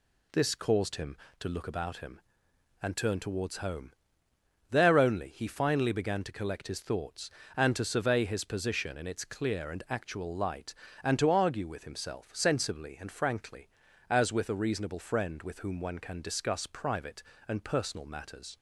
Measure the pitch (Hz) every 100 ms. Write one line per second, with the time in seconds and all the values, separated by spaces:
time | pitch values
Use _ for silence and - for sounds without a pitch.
0 | _ _ _ - 147 - - 107 98 -
1 | 73 - - _ 92 87 - 85 85 87
2 | 69 - _ _ _ _ _ _ 98 95
3 | 110 95 104 95 92 - 98 80 67 _
4 | _ _ _ _ _ _ _ 139 175 156
5 | 131 101 69 - 110 - 139 147 123 107
6 | 101 101 95 - 101 92 - 95 - 104
7 | 71 - - - - - 131 123 113 120
8 | 110 123 104 107 - 104 110 - 78 69
9 | 87 - - - 139 95 76 90 - 123
10 | - 104 87 87 98 69 - - - -
11 | 135 135 151 185 185 110 87 78 - 69
12 | - 64 - - 175 147 - 80 73 67
13 | 98 - 143 113 - 64 - _ _ _
14 | _ 123 110 110 107 98 110 98 101 87
15 | - 120 92 78 87 - 101 90 90 87
16 | - 90 82 - - 92 - - 151 104
17 | 73 - - - - 110 - 139 - 85
18 | 73 73 - 64 - -